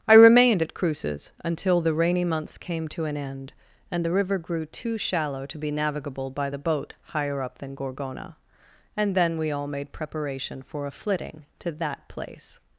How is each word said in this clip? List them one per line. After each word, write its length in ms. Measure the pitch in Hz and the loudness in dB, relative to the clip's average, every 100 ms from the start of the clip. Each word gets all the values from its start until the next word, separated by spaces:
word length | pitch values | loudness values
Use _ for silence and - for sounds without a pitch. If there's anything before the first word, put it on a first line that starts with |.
| - | 10
I 60 | |
remained 480 | 220 226 240 247 190 | 10 12 10 6 4
at 120 | 160 | 0
Cruces 580 | - 170 147 151 147 - _ | 0 -2 0 -4 -6 -10 _
until 380 | 165 165 190 175 | -4 -2 2 4
the 120 | 160 | 4
rainy 300 | 156 170 180 | 2 2 2
months 320 | 175 160 156 - | 0 -2 -4 -12
came 300 | - 165 160 | -6 -6 -4
to 160 | - | -4
an 120 | 156 147 | -4 -4
end, 360 | 139 135 135 - _ _ _ | -6 -8 -12 -18 _ _ _
and 120 | 175 | -2
the 60 | 165 | 0
river 260 | 185 190 196 | 0 0 -2
grew 280 | 165 165 | -2 -4
too 320 | 156 - 233 226 | -4 -6 -4 -4
shallow 480 | - 170 151 135 | -2 -2 -2 -4
to 120 | 135 151 | -8 -6
be 140 | 151 | -4
navigable 580 | 147 151 143 139 135 135 | 0 -2 -2 -6 -6 -6
by 200 | 135 139 | -4 -4
the 100 | 139 | -2
boat 360 | 165 151 - - - | -2 -2 -4 -16 -8
higher 360 | 156 143 139 | -4 -2 -4
up 160 | 131 - | -6 -8
than 180 | 135 135 | -12 -8
Gorgona; 600 | 135 131 135 127 120 - _ _ - _ _ - | -8 -6 -8 -8 -12 -16 _ _ -20 _ _ -4
and 200 | 208 185 | 0 2
then 200 | 170 160 | 2 0
we 140 | 156 | -2
all 180 | 143 143 | -2 -4
made 240 | 143 143 | -6 -8
preparation 720 | - 156 156 147 135 - 131 | -8 -8 -4 -4 -4 -8 -10
for 240 | - 147 143 | -10 -6 -6
a 60 | |
flitting 520 | - 208 190 139 - 143 _ | -6 -4 -4 -4 -12 -20 _
to 140 | 175 | -8
that 360 | 151 156 - _ | -4 -6 -6 _
place. 520 | - - - - - _ | -10 -10 -12 -18 -20 _